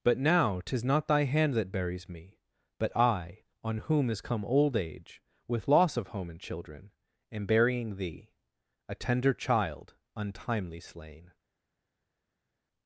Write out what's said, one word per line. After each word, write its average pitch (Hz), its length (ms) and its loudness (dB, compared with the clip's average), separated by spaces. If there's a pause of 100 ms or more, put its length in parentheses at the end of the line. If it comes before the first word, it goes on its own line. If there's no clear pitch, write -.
But 120 140 4
now 131 440 2
'tis 117 220 -2
not 139 240 2
thy 147 180 4
hand 147 280 2
that 104 180 0
buries 90 380 -4
me, 87 300 -14 (400)
but - 180 -2
I, 95 460 2 (200)
on 113 140 -2
whom 139 340 0
is 110 120 -4
come 110 240 -2
old 139 320 2
age 87 460 -6 (260)
with 117 200 -2
loss 160 280 4
of 104 120 -4
home 92 220 -6
and 82 100 -12
children, 85 520 -10 (400)
am 104 140 -6
burying 113 500 2
thee, 92 380 -8 (540)
a 101 60 -6
tender 127 400 0
child 101 600 -2 (200)
untimely 101 640 -4
slain. 80 540 -16 (1500)